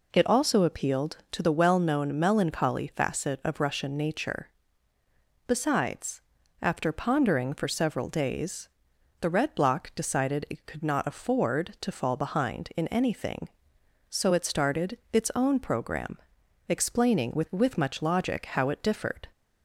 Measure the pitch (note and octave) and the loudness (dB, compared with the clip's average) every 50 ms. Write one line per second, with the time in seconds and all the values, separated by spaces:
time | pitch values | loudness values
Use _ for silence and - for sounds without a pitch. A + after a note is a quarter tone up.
0 | _ _ - F#3 E3+ - G3+ B3+ D4+ - - G#3+ F3+ D#3 - - - C3+ C3+ C3 | _ _ 4 4 6 6 6 4 4 4 4 4 4 4 2 0 0 0 0 0
1 | C#3+ E3 - - _ _ - - E3+ E3+ D3+ D#3 E3+ F3 F#3 F#3 F3 D#3+ D3 D3 | 0 -4 -6 -12 _ _ -8 0 0 2 4 6 6 6 6 4 4 2 2 0
2 | C#3+ C#3+ C#3 D3 D#3+ F#3+ A3 A3 F#3+ D#3+ - - D3+ B2+ B2 C3+ - C#3+ _ - | 0 -2 0 2 2 4 4 4 2 0 0 0 0 0 0 0 -4 -6 _ -2
3 | C#3+ - D#3 - - D3+ C3+ - - D#3 D3+ - D3+ C#3+ - - - C#3 C#3 D3 | -2 -2 -2 -4 -4 -4 -4 -2 -4 -6 -2 0 -2 -2 -2 -4 -6 -4 -4 -2
4 | D3+ D#3 D#3 - - - - - - _ _ _ _ _ _ _ _ _ _ _ | -4 -4 -4 -4 -6 -6 -6 -8 -10 _ _ _ _ _ _ _ _ _ _ _
5 | _ _ _ _ _ _ _ _ _ - A#3+ - - D#4 C#4 F#3 C3 - - - | _ _ _ _ _ _ _ _ _ -2 -2 0 0 0 2 2 0 0 -4 -8
6 | - - - - _ _ _ _ _ _ _ _ - F3+ D#3+ - - E3 D#3 - | -12 -14 -14 -14 _ _ _ _ _ _ _ _ -2 -2 -2 0 -2 -2 -2 -2
7 | - A#3+ B3+ D4+ C#4+ G#3+ D#3+ B2+ B2 C3 D3 - - C#3 - - E3 D#3 - C3+ | -2 0 2 4 4 4 2 2 0 -2 -4 -4 -4 -4 -2 -2 -2 -2 0 -4
8 | B2 - - E3 C#3 B2+ B2 C#3 D3 F#3 - - - _ _ _ _ _ _ _ | -6 -4 -2 -2 -2 -2 -2 -4 -6 -6 -8 -12 -14 _ _ _ _ _ _ _
9 | _ _ _ _ - E3+ E3 G3 C4+ D#4 _ - D3+ C3 C3 - - - - - | _ _ _ _ -4 0 2 2 0 0 _ 2 2 2 2 0 -4 -10 -8 -6
10 | D3+ - - C#3 C3+ C3 C#3+ D3 - - D3+ - _ - - D3+ E3 D3+ C#3+ C3+ | -6 -2 0 0 0 0 -2 -4 -4 -6 -12 -14 _ -16 -10 -6 -2 -2 -2 0
11 | - D3 - - - - B3+ B3+ F3+ A2+ B2 D3 F3+ - G#3 _ - G3+ - - | -2 -4 -8 -6 -2 0 2 2 2 2 2 0 -2 -4 -10 _ -10 -10 -6 -2
12 | - B2+ B2+ C#3+ C#3+ C#3+ - D#3+ C3+ A2+ C#2+ - E3+ - - - E3 - - A#3 | -2 -2 0 0 -4 -2 0 -2 -2 -2 -4 -8 -10 -6 -4 -4 -2 0 0 0
13 | C4 B3 F#3+ - - - - - - - _ _ _ _ _ _ _ _ _ _ | 2 0 0 -2 -6 -6 -6 -6 -10 -12 _ _ _ _ _ _ _ _ _ _
14 | _ _ - - - G3 F3+ E3+ - - - E3+ C#3+ C#3 C#3 D#3+ F3 F#3 A#3+ _ | _ _ -6 0 2 2 2 2 0 -2 0 0 0 2 2 0 -2 -4 -6 _
15 | _ _ - A3+ - - - B3 B3+ C#4 C#4 B3+ - - C3 A2+ - - D#2+ C#2 | _ _ 0 0 0 2 0 0 2 2 2 0 0 0 -2 -2 -2 -4 -6 -4
16 | A#1 G1+ - - _ _ _ _ _ _ _ _ _ - F3 - - - - A#3 | -6 -8 -12 -14 _ _ _ _ _ _ _ _ _ -4 -2 -2 -2 -2 2 2
17 | A#3+ B3 A#3 D#3+ A#2 B2 - D3+ D#3+ - - F3+ A#3+ C4 - - C#3+ C3+ - - | 4 4 4 2 2 0 0 -2 -2 -2 0 2 2 2 2 0 0 0 -2 -2
18 | D#3 D#3+ F3 F#3 F3 - - - - - - - C3 C3+ D3 - - G#3+ G#3+ - | -2 0 0 0 0 0 -4 -4 -6 -4 -2 0 0 0 -2 0 0 -2 -2 0
19 | - - - - - - _ _ _ _ _ _ | -4 -6 -6 -6 -12 -20 _ _ _ _ _ _